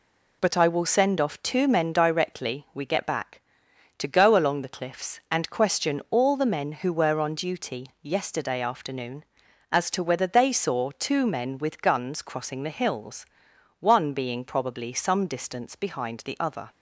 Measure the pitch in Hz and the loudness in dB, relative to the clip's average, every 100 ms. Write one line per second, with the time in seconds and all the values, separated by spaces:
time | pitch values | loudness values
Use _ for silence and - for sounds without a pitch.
0 | _ _ _ _ 180 180 170 170 170 - | _ _ _ _ 0 4 4 4 0 2
1 | 196 180 151 - - 254 277 208 165 165 | 2 2 0 -2 -2 2 4 4 4 4
2 | 165 165 - - 120 135 - 139 139 156 | 4 2 -2 -2 -6 -6 -10 -10 -2 -2
3 | - 127 - - _ _ _ _ _ _ | 0 -4 -6 -18 _ _ _ _ _ _
4 | 143 180 208 208 147 143 131 - 127 - | 0 6 6 6 4 -2 -8 -10 -12 -10
5 | - - _ 165 160 - 208 - 156 143 | -10 -12 _ -4 -2 0 0 2 -2 -4
6 | - 226 262 269 262 165 143 156 185 165 | 0 2 2 2 0 0 -4 -4 -2 2
7 | 156 156 151 156 180 180 - 127 131 _ | 2 2 -2 -4 -6 -6 -8 -10 -12 _
8 | 147 185 - 160 135 127 123 131 - 131 | -4 -4 -2 -6 -4 -2 -4 -6 -10 -8
9 | 120 139 - _ _ _ _ 170 - - | -8 -10 -16 _ _ _ _ 0 0 -4
10 | 170 170 185 240 269 247 - 123 131 - | 0 2 4 4 4 2 0 0 -2 -4
11 | - 277 247 139 127 135 156 - 190 131 | -2 0 2 0 -4 -4 -6 0 2 2
12 | 123 - - 123 - 131 147 - 247 120 | -2 -8 -8 -10 -8 -6 -8 -2 -2 -2
13 | 107 - - _ _ _ _ _ 190 226 | -8 -16 -18 _ _ _ _ _ 4 4
14 | 151 139 127 120 127 139 127 123 117 120 | 4 -2 -4 -4 -2 -2 -2 -6 -8 -4
15 | - 190 190 - - 123 117 - 196 143 | -2 0 -2 -6 -8 -10 -10 -8 -8 -6
16 | 117 113 - - 160 113 98 _ | -6 -6 -10 -6 -6 -6 -14 _